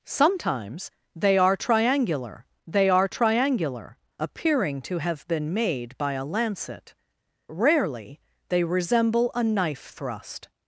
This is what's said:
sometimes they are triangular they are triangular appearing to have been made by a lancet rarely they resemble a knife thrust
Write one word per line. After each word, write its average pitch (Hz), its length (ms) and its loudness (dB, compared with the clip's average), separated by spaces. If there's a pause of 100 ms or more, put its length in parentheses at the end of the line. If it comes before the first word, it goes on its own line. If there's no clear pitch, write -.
sometimes 165 840 0 (260)
they 196 220 4
are 190 180 4
triangular 220 880 0 (220)
they 196 220 2
are 185 180 4
triangular 220 920 0 (200)
appearing 165 640 -2
to 175 180 -4
have 160 280 -4
been 156 240 0
made 151 460 -2
by 143 160 -2
a 135 100 -4
lancet 185 720 -6 (560)
rarely 160 720 0 (300)
they 180 120 2
resemble 226 720 0
a - 80 -2
knife 196 480 -2
thrust - 580 -10 (180)